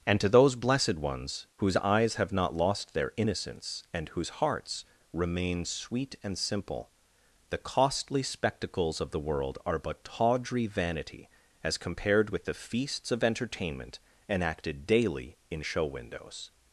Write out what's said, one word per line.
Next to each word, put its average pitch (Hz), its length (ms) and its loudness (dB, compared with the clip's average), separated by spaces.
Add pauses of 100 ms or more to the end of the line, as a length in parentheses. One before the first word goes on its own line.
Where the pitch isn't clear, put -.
And 101 140 4
to 101 100 2
those 127 260 10
blessed 120 400 2
ones 67 500 -4 (120)
whose 95 200 2
eyes 107 380 4
have 95 160 0
not 90 240 2
lost 87 380 0
their 71 240 0
innocence - 680 -4 (100)
and 82 160 -6
whose - 200 -4
hearts - 560 -2 (280)
remain 87 520 0
sweet - 580 -6
and 98 140 -6
simple - 520 -6 (600)
the - 80 -4
costly 135 680 0
spectacles - 760 -2
of 76 100 -4
the 82 80 -2
world 71 460 -2
are 85 120 0
but 76 280 -6
tawdry 120 600 0
vanity 87 600 -4 (360)
as 78 120 0
compared 104 560 2
with 98 140 -4
the - 80 -2
feasts - 580 -6
of 120 120 0
entertainment 95 760 -2 (300)
enacted 82 560 -2
daily 92 500 2 (140)
in 78 140 -6
show 82 240 0
windows. 65 640 -12 (220)